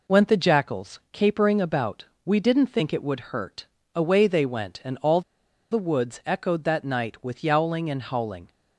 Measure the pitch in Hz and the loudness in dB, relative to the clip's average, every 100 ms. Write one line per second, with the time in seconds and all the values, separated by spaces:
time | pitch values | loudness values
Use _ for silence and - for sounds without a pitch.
0 | - 190 208 220 180 147 - 104 98 - | 4 4 6 4 4 4 2 -10 -10 -20
1 | _ - 208 208 208 208 175 151 113 - | _ 0 0 4 2 2 0 -2 -2 -6
2 | - _ - 208 214 254 269 - 156 160 | -20 _ -2 0 4 2 2 0 -2 -4
3 | 139 131 - 123 92 - - _ _ 170 | -4 -6 -6 -8 -8 -14 -20 _ _ -6
4 | 160 190 208 175 135 120 98 - 131 131 | 0 4 4 2 0 -4 -8 -10 -10 -4
5 | 151 170 180 _ _ _ _ 226 175 143 | 0 0 -2 _ _ _ _ -4 0 -2
6 | 123 - - 185 196 170 156 156 139 123 | -2 -6 -6 -4 -2 -2 -2 -2 -2 -4
7 | 117 - 123 123 160 151 165 165 165 139 | -4 -8 -12 -6 0 0 0 -4 -6 -6
8 | 113 127 113 90 92 _ _ | -6 -6 -6 -10 -16 _ _